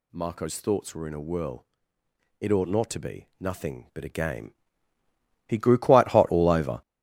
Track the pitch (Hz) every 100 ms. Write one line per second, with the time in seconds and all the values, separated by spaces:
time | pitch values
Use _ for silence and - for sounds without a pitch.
0 | _ 85 85 85 80 - - 101 - 80
1 | 78 76 76 87 76 60 _ _ _ _
2 | _ _ _ _ 104 101 87 104 113 -
3 | 67 50 - _ 92 92 82 62 57 -
4 | 69 - 80 60 53 _ _ _ _ _
5 | _ _ _ _ _ 110 123 123 - 127
6 | - 113 90 85 85 82 67 58 _ _